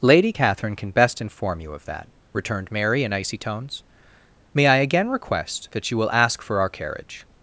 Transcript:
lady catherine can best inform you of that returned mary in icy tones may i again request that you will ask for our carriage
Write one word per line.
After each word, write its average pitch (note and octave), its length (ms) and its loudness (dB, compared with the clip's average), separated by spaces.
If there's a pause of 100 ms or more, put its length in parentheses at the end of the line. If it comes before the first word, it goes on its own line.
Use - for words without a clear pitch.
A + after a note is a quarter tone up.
lady F3 300 6
catherine G#2+ 460 0
can G2 160 -10
best A#2+ 280 4
inform G2 380 -6
you D#2 140 -12
of D2 100 -12
that D#2+ 240 -10 (240)
returned G2 400 -6
mary G#2+ 320 0
in A2 80 -2
icy G2 260 -4
tones A2+ 460 -8 (720)
may C#3+ 140 4
i C3+ 80 6
again E3 320 2
request - 640 -6
that - 180 -4
you A#2+ 60 -2
will A2 160 0
ask A#2 280 4
for G2+ 200 -2
our F#2+ 80 2
carriage - 580 -10 (160)